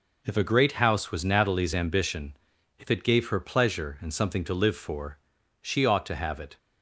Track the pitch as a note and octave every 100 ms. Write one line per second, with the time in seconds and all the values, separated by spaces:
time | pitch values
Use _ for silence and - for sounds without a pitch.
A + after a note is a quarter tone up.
0 | _ _ - G#2+ F#2 A#2 D3 - A#2+ G#2+
1 | - F2 F#2 G2+ G2 F#2 F2+ F2 F2 F#2+
2 | F2+ D#2 C#2+ - _ _ _ _ - A2
3 | - A#2 A#2 G2 - B2+ A#2+ F2+ D2+ D2
4 | E2+ - G#2 G2 F2 F#2 G#2+ - - D2
5 | D2 D2 _ _ _ _ - C#3+ B2+ G2
6 | - D#2+ E2 C#2+ D2 - _ _